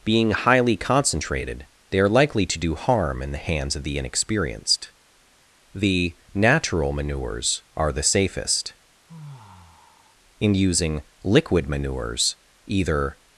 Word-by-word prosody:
Being 110 Hz, 0 st, +3 dB
highly 120 Hz, +1 st, +4 dB
concentrated 125 Hz, -, -1 dB, 0.3 s
they 95 Hz, -, +1 dB
are 100 Hz, +1 st, +5 dB
likely 125 Hz, -3 st, +4 dB
to 80 Hz, -, -2 dB
do 85 Hz, -1 st, -2 dB
harm 65 Hz, -3 st, -1 dB
in 70 Hz, +1 st, -8 dB
the -, -, -6 dB
hands 75 Hz, -2 st, -3 dB
of 75 Hz, -, -9 dB
the 70 Hz, -1 st, -5 dB
inexperienced. 65 Hz, -3 st, -1 dB, 0.8 s
The 90 Hz, -4 st, 0 dB, 0.2 s
natural 100 Hz, -, +2 dB
manures 70 Hz, -2 st, -3 dB
are -, -, 0 dB
the -, -, -6 dB
safest. 95 Hz, -3 st, +1 dB, 1.6 s
In 105 Hz, -1 st, +3 dB
using 85 Hz, -5 st, +1 dB, 0.2 s
liquid -, -, +3 dB
manures 70 Hz, -3 st, -1 dB, 0.3 s
either 80 Hz, -8 st, -2 dB
85 Hz, 115 wpm, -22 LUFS, 70-105 Hz, 1.6 s, are